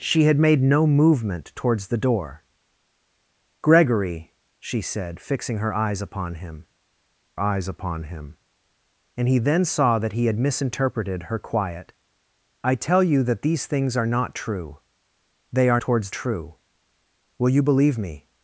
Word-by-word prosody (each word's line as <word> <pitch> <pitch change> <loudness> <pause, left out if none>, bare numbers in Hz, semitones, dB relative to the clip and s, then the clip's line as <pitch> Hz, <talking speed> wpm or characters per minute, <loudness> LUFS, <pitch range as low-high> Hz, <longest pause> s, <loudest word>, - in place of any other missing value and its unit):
She 155 +4 +4
had 150 -1 +5
made 155 -3 +5
no 145 +4 +5
movement 140 - +3
towards 110 -5 -2
the 120 - -1
door. 95 - -2 1.2
"Gregory," 110 - +3 0.3
she - - -4
said, 85 -2 -6
fixing 120 -5 -4
her 110 0 -2
eyes 105 -2 -1
upon 95 -4 -7
him 80 -2 -13 0.7
eyes 100 -2 -1
upon 85 -4 -6
him, 75 -1 -13 0.8
and 125 0 0
he 130 0 +4
then 150 +9 +2
saw 125 -8 +2
that 110 -1 -4
he 120 +1 0
had 110 -1 -1
misinterpreted 125 -8 -2
her 115 +7 -5
quiet, 95 -6 -5 0.7
"I 130 +1 +2
tell 180 +10 +2
you 145 -7 +3
that 120 -4 -2
these 155 -1 -1
things 135 -3 -1
are 115 - +1
not 120 +2 -1
true. 85 -10 -7 0.7
They 130 0 +3
are 120 0 +3
towards 115 -5 -1
true. 85 -10 -6 0.8
Will 125 0 +2
you 140 +2 +4
believe 140 -1 +3
me?" 85 -9 -8
115 Hz, 150 wpm, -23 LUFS, 95-135 Hz, 1.2 s, had